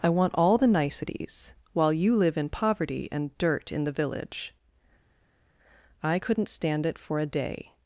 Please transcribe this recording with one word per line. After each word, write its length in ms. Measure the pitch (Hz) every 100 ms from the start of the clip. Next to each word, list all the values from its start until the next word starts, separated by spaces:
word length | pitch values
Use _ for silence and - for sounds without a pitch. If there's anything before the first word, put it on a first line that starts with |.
I 60 | 175
want 240 | 175 185
all 240 | - 170 233
the 100 | 254
niceties, 840 | 185 143 - - - - - - - _
while 200 | 170 156
you 220 | 160 196
live 220 | 233 170 156
in 120 | 147
poverty 600 | - 220 214 160 131 139
and 260 | 147 147 _
dirt 360 | 170 147 -
in 120 | 151
the 80 | 147
village... 600 | 143 143 - - - - _ _ _ _ _ _ _ _ _ _ _ _ - _ _
I 140 | 156
couldn't 320 | 180 - 214
stand 400 | 202 - 160 151
it 140 | 160 -
for 180 | - 151
a 80 |
day. 460 | 151 147 127 - - _